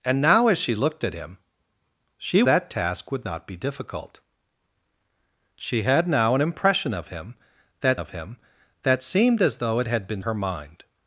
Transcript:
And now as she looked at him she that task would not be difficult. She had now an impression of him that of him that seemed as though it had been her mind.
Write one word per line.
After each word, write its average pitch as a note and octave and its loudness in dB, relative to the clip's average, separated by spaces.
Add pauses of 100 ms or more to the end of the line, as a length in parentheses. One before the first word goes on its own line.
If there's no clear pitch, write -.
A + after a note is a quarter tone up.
And C3 2
now G3 6
as G#3 4
she - -2
looked B2+ -2
at F#2 -2
him E2 -10 (800)
she - 2
that E3 2
task F2+ -4
would B2+ -6
not E2 -8
be F2+ -10
difficult. A2+ -8 (1400)
She - -4
had C#3 2
now B2 2
an C3+ 2
impression E3 0
of F2 -6
him F2+ -12 (460)
that C3 2
of E2+ -8
him F2 -12 (460)
that C3 4
seemed A#3 2
as D3+ 2
though A2+ 0
it B2 0
had A2+ -2
been G2+ -4
her A2+ -2
mind. F2 -4 (220)